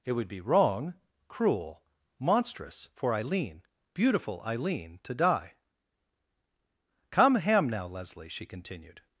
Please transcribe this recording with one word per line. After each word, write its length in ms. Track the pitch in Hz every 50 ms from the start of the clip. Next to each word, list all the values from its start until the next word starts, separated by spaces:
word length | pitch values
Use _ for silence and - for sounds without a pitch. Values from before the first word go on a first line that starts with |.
| _
It 100 | 127 123
would 140 | 117 110
be 140 | 90 101 92
wrong, 540 | 87 110 160 196 180 113 95 104 139 175 180 _ _ _ _ _ _
cruel, 560 | _ - - 233 202 127 95 82 78 76 _ _ _ _ _ _ _ _ _
monstrous 720 | 127 160 202 240 240 - - - 76 - - - - _ _
for 200 | - - 123 113
Eileen, 500 | 107 107 - 95 98 143 90 78 80 _ _ _ _ _ _ _
beautiful 480 | 170 214 262 226 180 - - 95 - -
Eileen, 560 | 113 117 117 139 190 180 107 82 82 85 92 -
to 100 | - 123
die. 420 | 123 165 185 156 95 80 85 _ _ _ _ _ _ _ _ _ _ _ _ _ _ _ _ _ _ _ _ _ _ _ _ _ _ _ _ _ _ _ _
Come 260 | - 180 220 277 262
ham 320 | 214 156 202 220 208 160 123
now, 180 | 113 101 90
Leslie," 420 | 90 92 92 90 87 - 82 80 82
she 160 | - - 85
continued. 560 | - - 90 87 - 95 85 80 80 85 - _ _ _ _